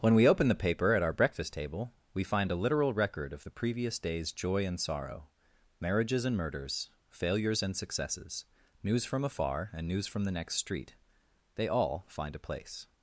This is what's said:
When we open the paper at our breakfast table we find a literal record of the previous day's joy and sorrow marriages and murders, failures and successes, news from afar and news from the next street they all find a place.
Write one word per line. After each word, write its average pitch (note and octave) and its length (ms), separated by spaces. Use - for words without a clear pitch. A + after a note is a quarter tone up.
When A2+ 140
we A2+ 120
open D#3 200
the A2 80
paper F#2 400
at F#2 80
our E2 100
breakfast A2+ 400
table D#2 380
we F#2+ 80
find G2 280
a F2 100
literal C#3+ 300
record G2 420
of D2+ 120
the G2 60
previous A#2 500
day's E2 320
joy F#2+ 320
and F2+ 160
sorrow C#2+ 460
marriages A2+ 460
and B2 140
murders, C#2+ 520
failures G#2+ 520
and F#2+ 140
successes, - 720
news A#2 220
from C#3 220
afar D#2 460
and E2 160
news G2 180
from G#2 160
the F#2+ 160
next - 160
street - 400
they A2 100
all E2+ 400
find D2 300
a - 80
place. - 440